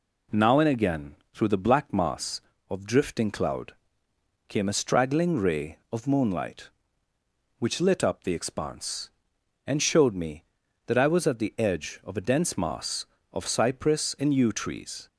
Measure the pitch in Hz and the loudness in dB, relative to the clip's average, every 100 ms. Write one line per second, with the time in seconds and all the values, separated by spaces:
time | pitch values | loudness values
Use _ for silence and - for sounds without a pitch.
0 | _ _ _ 107 110 139 156 123 98 80 | _ _ _ 2 4 6 4 2 0 -2
1 | 71 73 _ - 110 101 101 135 - 101 | -8 -18 _ -2 0 0 4 2 2 -2
2 | 82 64 - - _ _ _ 98 98 120 | -2 -2 -8 -10 _ _ _ -10 0 0
3 | - - 107 - 82 67 60 - _ _ | 0 -4 -4 -2 -4 -4 -10 -20 _ _
4 | _ _ _ _ _ 110 101 101 - 143 | _ _ _ _ _ -4 -2 -4 2 2
5 | 131 147 175 151 95 78 76 - _ 113 | 4 0 0 0 0 0 -4 -12 _ -6
6 | 135 139 120 85 60 - - _ _ _ | 0 2 2 -2 -6 -12 -20 _ _ _
7 | _ _ _ _ _ _ 117 - 185 180 | _ _ _ _ _ _ -4 0 0 2
8 | 104 - - 82 - - 73 60 - - | 0 0 -4 -4 -4 -8 -8 -8 -10 -10
9 | - _ _ _ _ _ - 143 - 170 | -12 _ _ _ _ _ -4 -2 4 6
10 | 135 92 80 76 _ _ _ _ - 120 | 4 2 -6 -10 _ _ _ _ -2 2
11 | 143 175 160 117 110 - 110 82 - - | 4 2 0 0 -4 0 0 0 -6 -14
12 | - 98 92 135 175 - 82 60 - - | -8 -6 0 0 0 -2 -4 -4 -6 -8
13 | - _ _ 95 - - 117 131 156 151 | -10 _ _ -8 -4 0 0 2 0 0
14 | - - 143 135 117 - - 60 - - | -2 -2 0 4 2 0 -6 -8 -12 -16
15 | - | -16